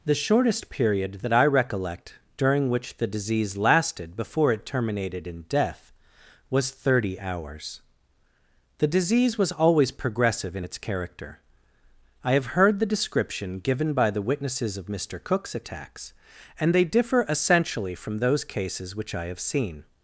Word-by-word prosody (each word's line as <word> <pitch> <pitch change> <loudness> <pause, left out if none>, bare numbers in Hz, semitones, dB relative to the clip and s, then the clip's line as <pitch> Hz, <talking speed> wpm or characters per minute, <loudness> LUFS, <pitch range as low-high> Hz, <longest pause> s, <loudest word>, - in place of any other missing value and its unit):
The 150 -1 +2
shortest 215 - +2
period 100 -6 0
that 120 -1 -2
I 120 +4 +7
recollect 105 -11 0 0.2
during 135 -1 +2
which 125 0 -3
the 115 - -1
disease 105 -1 -2
lasted 105 - +2
before 145 +6 +1
it 110 -1 -3
terminated 100 - -4
in 85 -1 -10
death, - - -2 0.6
was 135 0 +1
thirty 125 -8 0
hours. 85 -6 -8 1.0
The 150 - +2
disease 220 +8 +2
was 190 -3 +2
always 160 -6 +4
progressive 115 -6 -1
in 95 - -5
its 90 - -8
character. 90 -5 -7 0.8
I 125 - 0
have 135 +1 +1
heard 195 +2 +6
the 225 - +2
description 150 - -2
given 140 +7 -1
by 120 -5 +3
the 105 0 -3
witnesses 130 -3 -2
of 95 - -10
Mister 100 -3 -6
Cook's - - -3
attacks, - - -10 0.5
and 165 +3 +3
they 180 - +7
differ 235 +7 +2
essentially 150 - +2
from 105 +5 -7
those 125 +6 +2
cases 95 0 -6
which 110 0 -6
I 85 - -5
have 90 0 -9
seen. 90 - -3
120 Hz, 155 wpm, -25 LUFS, 95-150 Hz, 1.0 s, I